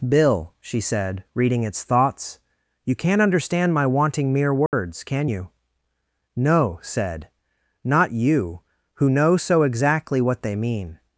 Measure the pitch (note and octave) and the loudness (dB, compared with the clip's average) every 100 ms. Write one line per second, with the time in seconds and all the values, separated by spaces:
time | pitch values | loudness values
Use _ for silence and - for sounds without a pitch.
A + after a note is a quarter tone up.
0 | B2 C#3+ D3+ G2 D#2+ _ - A#2+ - A2 | 2 4 4 2 -4 _ -6 -6 -2 -2
1 | F#2+ F#2+ - A#2+ B2 A#2+ A2+ - - B2 | -4 -6 -8 -2 0 0 -2 -6 0 2
2 | C3+ - - - _ _ _ _ - C3 | 2 -2 -16 -16 _ _ _ _ -6 -2
3 | E3 G#3 G#3 F3 - F3 F3+ D#3 C3+ C3 | 0 2 2 2 0 0 0 2 2 2
4 | D3+ D3+ C3+ C#3 C#3+ C#3 D3+ C3 F2+ E2 | 0 0 0 0 0 0 0 -2 -4 -10
5 | - C#3 D3 G2 F2+ _ _ _ _ _ | -6 -4 -2 -4 -8 _ _ _ _ _
6 | _ _ _ - C3+ E3 A#2 E2+ - - | _ _ _ -2 2 2 2 -4 -8 -4
7 | F#2+ D#2+ - _ _ _ _ _ B2 D3 | -4 -6 -12 _ _ _ _ _ 0 0
8 | F3+ A#2 B2 D#3 F2 F2 _ _ _ _ | 0 0 0 0 -2 -10 _ _ _ _
9 | C#3 C3+ D#3 F3+ - E3+ C#3+ A2+ C#3 D#3 | 2 4 2 2 2 2 2 2 0 0
10 | - C3+ B2 B2 A2+ G#2 A#2 A2+ F2 E2 | -2 0 0 -2 -4 -4 -4 -4 -8 -14
11 | _ | _